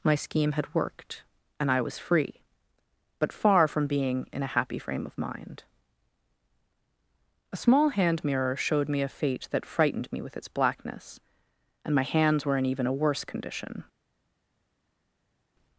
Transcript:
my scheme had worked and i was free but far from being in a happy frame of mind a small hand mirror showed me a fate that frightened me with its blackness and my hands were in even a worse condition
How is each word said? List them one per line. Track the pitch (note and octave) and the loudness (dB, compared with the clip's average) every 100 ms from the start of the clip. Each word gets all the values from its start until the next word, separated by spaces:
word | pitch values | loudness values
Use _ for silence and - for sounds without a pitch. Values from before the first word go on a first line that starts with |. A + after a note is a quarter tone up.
my | - | 2
scheme | D3+ - D#3 D3+ | 0 0 0 0
had | D3 D3 | 0 -2
worked | E3+ - - - - _ _ _ _ | -2 -2 -8 -16 -16 _ _ _ _
and | C#3+ | 0
i | B2+ | 0
was | A#2 - | 0 -8
free | - E3+ - _ _ _ _ _ _ _ _ _ | 2 2 2 _ _ _ _ _ _ _ _ _
but | D3+ | -4
far | - G#3+ F#3+ D#3 | 2 4 6 6
from | D#3 | 2
being | D3 C#3+ C3+ B2+ - | 0 0 0 -2 -4
in | C#3 | -6
a | C#3 | -2
happy | B2 B2+ - | 0 -2 -6
frame | - C3+ - | -6 -6 -6
of | - | -6
mind | - - - D3 _ _ _ _ _ _ _ _ _ _ _ _ _ _ _ _ _ _ _ | -8 -8 -12 -16 _ _ _ _ _ _ _ _ _ _ _ _ _ _ _ _ _ _ _
a | - | 0
small | - C4+ D4+ | 4 6 4
hand | G3+ F3 E3 | 4 2 2
mirror | D3 C3+ C3 | 0 0 0
showed | C#3 - D3+ C#3+ | -2 0 0 0
me | C#3+ | -2
a | C#3 | -2
fate | - C#3+ B2+ - | -2 -2 -2 -4
that | - - | -6 -4
frightened | - D#3 - B2+ | 0 0 0 -6
me | C3 | -8
with | C#3 - | -8 -10
its | - | -8
blackness | - C3 B2 - - - - _ _ _ _ _ _ | 0 0 0 -10 -12 -16 -20 _ _ _ _ _ _
and | - C#3+ | -2 0
my | |
hands | C3+ D#3+ D#3 D3+ C#3+ | 2 2 4 2 0
were | C3+ | 0
in | C3 | 0
even | C3 B2 | 0 -2
a | |
worse | C#3 D3+ C#3+ | 0 0 0
condition | - - - - - - - _ _ _ _ _ _ _ _ _ _ _ _ _ _ _ _ _ _ | -6 -10 -8 -10 -10 -12 -14 _ _ _ _ _ _ _ _ _ _ _ _ _ _ _ _ _ _